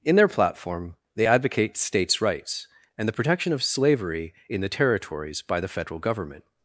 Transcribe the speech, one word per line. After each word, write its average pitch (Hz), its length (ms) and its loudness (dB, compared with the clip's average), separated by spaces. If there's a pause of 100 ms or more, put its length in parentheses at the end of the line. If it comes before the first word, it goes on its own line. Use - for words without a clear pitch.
In 160 120 4
their 208 120 8
platform 87 680 0 (200)
they 110 120 4
advocate 120 500 2
states' - 460 0
rights, - 460 -4 (280)
and 107 120 -2
the 107 40 -2
protection 165 400 0
of 135 120 -2
slavery 95 720 0 (160)
in 95 120 -4
the 95 80 -2
territories 78 720 -2
by 87 200 -2
the 92 80 -6
federal 82 320 -8
government. 82 440 -6 (200)